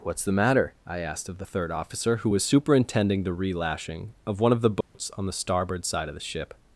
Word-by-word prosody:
"What's - - -3
the 100 - -1
matter?" 120 +7 +4
I 90 +1 -6
asked 80 0 -6
of 95 - -9
the 100 - -10
third 85 -3 -4
officer, 115 +8 -1
who 110 - 0
was 100 -2 +3
superintending 120 -9 +4
the 95 -1 -2
relashing 85 +1 -4 0.2
of 105 -1 -4
one 120 +1 +6
of 120 - +3
the 115 - +6
boats 105 - -5
on 100 - -5
the 95 - -4
starboard 90 0 -1
side - - -2
of - - -10
the - - -13
ship. - - -7
95 Hz, 230 wpm, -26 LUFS, 90-115 Hz, 0.2 s, one